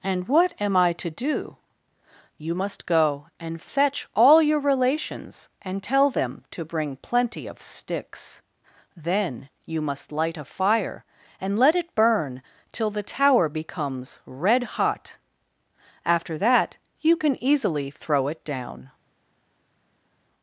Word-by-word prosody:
'And 185 -1 -2
what 340 +6 +4
am 205 -2 0
I 180 -1 +5
to 170 0 -5
do?' 250 - -4 0.8
'You 165 +2 -4
must 195 +2 -4
go 155 -3 +2
and 165 -1 -7
fetch 280 +4 0
all 280 +9 +9
your 305 -1 +3
relations, 275 +1 -1
and 190 0 -5
tell 275 +5 +4
them 130 - -3
to 165 - -6
bring 155 -3 -3
plenty 245 - -1
of - - -10
sticks; - - -8 0.5
then 170 - -2
you 160 -1 -4
must 145 -2 -5
light 160 +2 -1
a 150 - -8
fire, 200 - 0 0.3
and 195 +3 -2
let 285 +6 +6
it 350 -1 -2
burn 210 - +2 0.3
till 220 -2 -1
the 210 0 -4
tower 265 - +4
becomes 145 -4 -6
red 200 - +2
hot. - - -2 0.9
After 170 -1 0
that 245 +4 +3 0.2
you 325 +1 +5
can 300 -5 0
easily 205 - +1
throw 140 -2 0
it 155 +2 -6
down. 120 - -7
185 Hz, 135 wpm, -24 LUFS, 155-255 Hz, 0.9 s, all